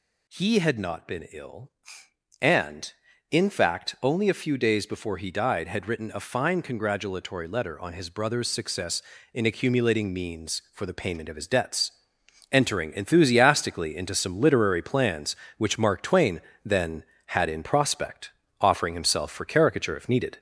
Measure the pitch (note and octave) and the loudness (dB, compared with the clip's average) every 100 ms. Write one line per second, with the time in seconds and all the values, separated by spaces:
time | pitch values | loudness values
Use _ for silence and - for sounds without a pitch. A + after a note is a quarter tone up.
0 | _ _ _ - G3 A3+ E3 A#2 F#2 D#2+ | _ _ _ -2 2 4 4 0 -4 -6
1 | - F2 - D#2 C2+ C#2+ C3 _ - - | -8 -10 -8 -14 -14 -16 -20 _ -20 -20
2 | _ _ _ _ C#3 D#3+ D2+ D2 - _ | _ _ _ _ 2 4 0 -8 -14 _
3 | _ _ _ D#3 G3 - F#2 F2 - - | _ _ _ 2 2 2 2 2 -8 -2
4 | C3 E3+ G#3 - D#3+ C#3 A#2 G#2+ - G#2+ | -2 2 0 0 -4 0 2 0 -2 -8
5 | A2 F2+ F#2 F#2+ B2+ F#2+ E2 G2+ F#2 A#2 | -6 -6 -4 -2 0 -2 -2 -6 -4 -6
6 | A2 G2+ - B2 D3 F3+ - A#2 G#2 G2+ | -6 -10 -6 -2 0 -2 -4 -4 -2 -2
7 | G#2 F#2 - F#2 E2 A2+ F2 D2 F2+ E2+ | -4 -8 -8 -8 -6 -4 -6 -8 -10 -10
8 | E2+ F#2+ G#2+ A#2+ A#2 - - - E2+ - | -10 -6 -4 -2 -4 -6 -6 -6 -6 -6
9 | - - _ B2+ A2+ - B2+ B2 A#2 A2 | -8 -20 _ 0 0 2 2 4 4 2
10 | G#2 F2+ F2+ E2 D#2+ - _ - F#2 - | 0 -4 -6 -8 -8 -8 _ -10 -8 -4
11 | G2 E2 D#2 D2+ D#2 B2+ - - - _ | -4 -4 -8 -10 0 0 2 -4 -4 _
12 | _ _ _ _ - C3+ A#2 G2+ D#2 G2 | _ _ _ _ 2 2 4 -2 -4 -6
13 | G2+ E3+ C#3 A#2 C3 D3 - - D#2+ D#2 | 4 6 8 8 8 6 -2 -4 -6 -4
14 | F#2 F#2+ G2 F2+ D#3 C3 G#2 F2 - C#3 | -4 -2 -4 2 4 4 4 0 -2 0
15 | A#2+ D#2+ D2 - - _ G#2+ - A2 F#2 | 0 -2 -8 -10 -14 _ -2 2 0 0
16 | - F#3 C3 E2 - _ G#2+ G2 E2 D#2+ | 2 2 2 -2 -12 _ 0 0 0 -6
17 | - _ - - E2+ D#2+ D#2+ D3 C#3 - | -12 _ -4 0 0 -2 0 2 2 -2
18 | - - - _ _ _ G2+ F2 F2 E2+ | -6 -8 -20 _ _ _ 2 4 -2 -2
19 | D#2+ E2+ D2+ - D#2+ D#3 D#3 - - D2 | -2 0 -4 -8 0 4 4 2 -6 -6
20 | - B2 - - | 0 0 0 -8